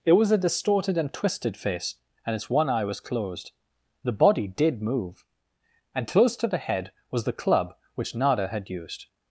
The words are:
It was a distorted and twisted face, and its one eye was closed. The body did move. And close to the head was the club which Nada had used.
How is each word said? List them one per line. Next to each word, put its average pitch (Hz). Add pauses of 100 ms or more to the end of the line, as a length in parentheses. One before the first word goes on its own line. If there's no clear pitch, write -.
It 165
was 208
a 214
distorted 185
and 151
twisted -
face, - (300)
and 113
its -
one 143
eye 117
was 101
closed. 101 (520)
The 123
body 147
did 131
move. 104 (680)
And 127
close 226
to 233
the 180
head 95 (200)
was 120
the 123
club 101 (200)
which -
Nada 117
had 101
used. 85 (240)